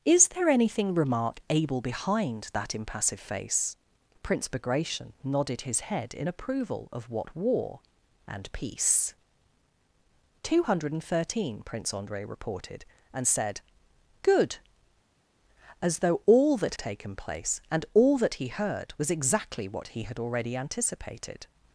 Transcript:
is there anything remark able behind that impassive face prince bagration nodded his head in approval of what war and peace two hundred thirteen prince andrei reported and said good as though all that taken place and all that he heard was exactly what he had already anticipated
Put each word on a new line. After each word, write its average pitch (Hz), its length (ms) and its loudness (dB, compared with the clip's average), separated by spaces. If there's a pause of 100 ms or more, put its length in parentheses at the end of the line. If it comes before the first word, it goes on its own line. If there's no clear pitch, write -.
is 349 240 8
there 349 200 2
anything 220 460 4
remark 120 520 2
able 156 320 2
behind 127 720 -2
that 101 200 -4
impassive 107 460 -2
face - 580 -4 (460)
prince - 240 -2
bagration 123 680 -4 (100)
nodded 139 380 -2
his 120 200 -2
head 139 340 -6
in 143 120 -4
approval 170 680 -4
of 120 160 -8
what 110 260 -6
war 185 460 -2 (440)
and 98 280 -10
peace - 600 0 (1300)
two 339 220 2
hundred 160 400 0
thirteen 165 600 -2
prince - 300 -6
andrei 101 300 -6
reported - 640 -8 (260)
and 127 160 -2
said 107 320 0 (600)
good 370 380 4 (1200)
as 175 160 0
though 175 260 2
all 269 320 8
that 180 200 -2
taken 101 400 -8
place - 540 -6
and 160 240 -2
all 269 240 8
that - 240 0
he 127 60 -4
heard 165 500 -4
was 151 140 0
exactly 139 560 0
what 101 220 -8
he 113 120 -6
had 113 160 -8
already 120 400 -2
anticipated - 880 -6 (280)